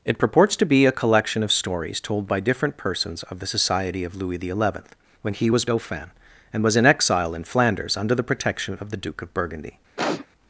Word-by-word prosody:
It - - -1
purports 205 0 +5
to 215 - +2
be 135 -6 +6
a - - +5
collection 110 -3 +2
of 105 - +1
stories 90 -5 -1
told 105 -1 -4
by 100 - 0
different 130 +8 -1
persons 85 -3 -4
of 95 - -13
the 95 - -11
society 95 -2 0
of 85 +2 -9
Louis 90 -2 -5
the 90 +1 -8
Eleventh., 105 +4 -3 0.3
when 105 -2 -5
he 115 +2 +1
was 120 0 +3
Dauphin, 115 -1 -4 0.4
and 110 - -3
was 110 0 +3
in 120 +2 +5
exile 90 - +4
in 85 - -9
Flanders 115 -1 +1
under 110 +5 0
the 125 - -1
protection 95 -2 -3
of 100 +1 -11
the 110 - -7
Duke - - -9
of - - -13
Burgundy. 85 -4 -6
105 Hz, 210 wpm, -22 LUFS, 90-120 Hz, 0.4 s, be